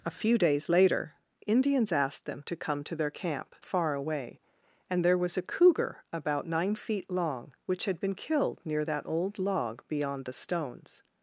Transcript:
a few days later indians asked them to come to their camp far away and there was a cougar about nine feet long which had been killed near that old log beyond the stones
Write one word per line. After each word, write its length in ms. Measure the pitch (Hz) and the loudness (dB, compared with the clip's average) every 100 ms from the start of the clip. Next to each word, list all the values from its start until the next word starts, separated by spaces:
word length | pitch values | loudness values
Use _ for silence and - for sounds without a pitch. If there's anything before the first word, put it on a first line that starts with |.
a 60 | 170 | -6
few 260 | - 214 233 | -2 2 4
days 300 | 165 147 - | 4 2 4
later 460 | 170 190 117 - _ _ _ | 6 6 4 -2 _ _ _
indians 460 | - 233 277 277 214 | 2 2 4 2 2
asked 340 | 151 139 - | 2 0 -2
them 160 | - 151 - | -8 -8 -8
to 80 | |
come 280 | 160 - 143 | -6 -4 -4
to 100 | 147 | -4
their 160 | 156 151 | -2 -4
camp 440 | - 175 139 - - | -2 -4 -4 -8 -18
far 300 | - 185 165 | -4 -2 0
away 460 | 143 143 151 127 131 _ _ _ _ _ | -2 -4 -4 -6 -14 _ _ _ _ _
and 160 | 180 | 2
there 140 | 170 180 | 4 4
was 180 | 175 180 | 2 -2
a 60 | |
cougar 640 | 175 - 349 226 135 - _ | -6 6 6 6 -2 -6 _
about 340 | 165 151 147 165 | -6 -2 -2 0
nine 280 | 160 190 | -2 0
feet 360 | 214 - 208 - | -2 -2 -4 -2
long 420 | 180 170 127 123 _ - | -2 -2 -4 -10 _ -6
which 180 | 185 | -4
had 160 | - 170 | -2 -2
been 140 | 196 | -4
killed 460 | 190 - 302 147 - | -4 -2 0 0 -2
near 200 | 160 151 | -4 -2
that 200 | 151 151 | -2 -4
old 340 | - 160 190 208 | -2 -2 -2 -2
log 440 | 190 185 117 120 _ | -2 0 -2 -6 _
beyond 360 | 151 143 139 | -4 -2 -4
the 80 | 127 | -8
stones 720 | - - 175 139 120 - - _ _ | -10 -4 -4 -4 -10 -16 -20 _ _